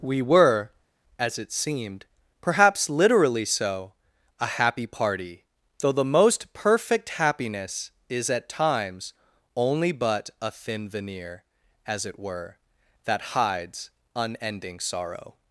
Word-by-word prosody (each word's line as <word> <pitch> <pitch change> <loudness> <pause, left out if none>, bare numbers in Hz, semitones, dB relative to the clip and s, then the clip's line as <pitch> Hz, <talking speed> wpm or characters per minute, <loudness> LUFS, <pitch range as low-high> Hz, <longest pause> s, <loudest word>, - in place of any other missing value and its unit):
We 135 0 -2
were, 125 - +6 0.5
as - - -2
it - - -11
seemed, 110 -10 -4 0.4
perhaps 200 +3 +5
literally 145 - +4
so, 95 -1 -1 0.5
a - - 0
happy 120 0 +1
party, 95 -6 -4 0.3
though 140 - +3
the 140 0 +1
most 195 - +4
perfect 225 +1 +2
happiness 120 - -2 0.2
is 120 0 -2
at 120 -2 -2
times 105 -13 -2 0.4
only 145 +8 +1
but 110 -11 -2
a 110 -1 -5
thin 110 -1 -8
veneer, 95 -4 -10 0.4
as - - -3
it - - -12
were, 90 -3 -10 0.5
that - - -1
hides - - -2 0.2
unending 110 -6 -6
sorrow. 90 -1 -6
115 Hz, 120 wpm, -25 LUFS, 100-150 Hz, 0.5 s, were